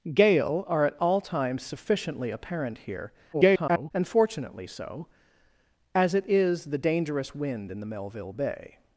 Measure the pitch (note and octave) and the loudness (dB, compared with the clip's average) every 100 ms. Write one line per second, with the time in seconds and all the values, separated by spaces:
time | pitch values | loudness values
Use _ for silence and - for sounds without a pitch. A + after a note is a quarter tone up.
0 | F3 C#3+ G#3 E3+ - D#3+ F#3 D#3+ D3 - | 2 6 6 6 4 -2 0 2 2 2
1 | F3 G3 - D#3+ B2+ C3 - C#3+ - G3+ | 2 2 0 -2 -2 -4 -8 -12 -2 0
2 | - A#2+ B2 G#2 - E3+ C3 A2 - F#2 | 0 -6 -6 -6 -6 -6 -4 -6 -10 -8
3 | G2 _ _ D3+ F#3 F#3+ D#3 E3+ D3+ F#3 | -10 _ _ 2 2 2 0 -2 -2 -4
4 | F3+ A3+ A3 - B2+ G2 F#2 - F#2+ A#2+ | 0 2 2 0 -10 -10 -12 -10 -10 -10
5 | E3 _ _ _ _ _ _ _ _ F#3 | -12 _ _ _ _ _ _ _ _ 2
6 | F#3 G3 G3 G3 F#3 F3 D3+ C#3 D#3 E3 | 4 2 4 4 4 0 -2 0 2 2
7 | D3+ C#3+ C3 D3 C#3+ A#2 G2 G2 G#2 G#2+ | 0 -2 -4 -4 -4 -4 -6 -8 -6 -6
8 | G2+ A2 F#2 G#2+ C3+ - - _ _ | -8 -8 -10 -4 -4 -4 -12 _ _